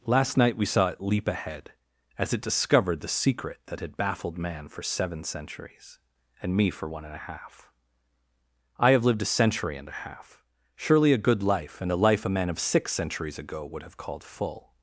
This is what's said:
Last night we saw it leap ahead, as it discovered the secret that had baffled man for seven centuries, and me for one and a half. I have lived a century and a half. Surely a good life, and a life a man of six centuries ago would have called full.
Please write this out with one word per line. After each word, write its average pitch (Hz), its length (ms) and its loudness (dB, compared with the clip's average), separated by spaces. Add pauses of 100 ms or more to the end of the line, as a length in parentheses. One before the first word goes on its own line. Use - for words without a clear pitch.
Last 131 280 2
night 120 220 6
we 107 80 2
saw 95 220 4
it 90 120 -6
leap 104 280 0
ahead, 78 460 -6 (440)
as - 160 0
it 117 80 -2
discovered 92 600 2
the - 60 -8
secret - 600 -2
that - 140 -8
had 76 140 -10
baffled 95 400 -4
man 85 320 -6
for - 140 -12
seven 85 420 -4
centuries, - 760 -12 (420)
and 92 140 -2
me 98 160 4
for - 180 -8
one 78 180 -10
and 76 100 -12
a - 100 -14
half. - 440 -16 (1080)
I 127 140 6
have 120 120 4
lived 113 180 2
a - 100 -4
century 101 440 2
and 69 120 -12
a - 180 -12
half. - 380 -18 (320)
Surely 151 360 6
a 107 120 2
good 113 180 4
life, 95 380 -2
and 90 100 -2
a 87 60 2
life 107 280 4
a 107 40 0
man 95 200 0
of 85 120 -4
six - 320 0
centuries 78 460 -6
ago 76 280 -10
would 78 160 -10
have - 140 -18
called 71 260 -10
full. - 600 -8